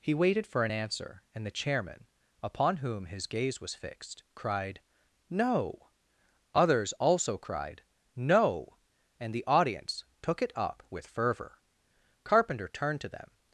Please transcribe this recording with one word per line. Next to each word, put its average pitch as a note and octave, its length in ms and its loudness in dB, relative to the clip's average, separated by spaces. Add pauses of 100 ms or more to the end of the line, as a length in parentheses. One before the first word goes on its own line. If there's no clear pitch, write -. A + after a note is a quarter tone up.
He D#3 120 2
waited F#3+ 320 2
for A#2+ 180 0
an G#2+ 60 -2
answer, - 540 -6 (100)
and A2 120 -6
the G2+ 60 -4
chairman, A#2+ 540 -4 (360)
upon D#3 360 0
whom A2+ 300 -4
his F#2+ 180 -8
gaze B2 340 -2
was - 160 -10
fixed, - 480 -14 (100)
cried, G2 460 -4 (500)
"No!" F#3+ 600 0 (640)
Others C#3 400 4
also C3+ 440 2
cried, D#2 440 -8 (340)
"No!" C3 600 2 (420)
and A2+ 140 -6
the A#2+ 120 -2
audience B2+ 600 2 (160)
took - 200 -2
it A#3+ 140 -2
up G2 340 -4
with - 160 -10
fervor. - 520 -2 (680)
Carpenter D#3+ 440 2
turned D3 340 -4
to G2 80 -10
them. - 220 -16 (220)